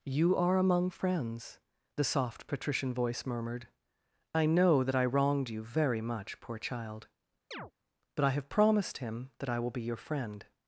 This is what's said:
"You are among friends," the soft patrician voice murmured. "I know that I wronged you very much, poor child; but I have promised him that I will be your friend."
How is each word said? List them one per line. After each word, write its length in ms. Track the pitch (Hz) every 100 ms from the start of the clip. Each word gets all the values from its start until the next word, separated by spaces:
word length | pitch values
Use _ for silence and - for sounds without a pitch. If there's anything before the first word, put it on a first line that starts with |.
"You 300 | - 135 170
are 220 | 180 175 185
among 320 | 185 175 180
friends," 680 | - 185 185 117 113 - - _ _ _ -
the 80 | 143
soft 420 | 143 123 - -
patrician 460 | 139 - 135 131
voice 320 | 127 120 120 135
murmured. 420 | 120 117 120 123 _ _ _ _ _ _
"I 120 | 160 156
know 360 | 170 185 143
that 140 | 127 131
I 80 |
wronged 460 | 127 139 139 143 123
you 120 | 110
very 380 | 110 135 147 113
much, 400 | 117 113 98 -
poor 180 | - 113
child; 500 | - 123 110 110 - _ _ _ _ 349 - _ _ _ _
but 80 | -
I 60 | 139
have 200 | 135 -
promised 500 | - 214 214 - -
him 320 | 117 113 127 _
that 100 | 127
I 100 | 120
will 120 | 120
be 100 | 120
your 160 | 117 117
friend." 480 | - 147 113 104 - _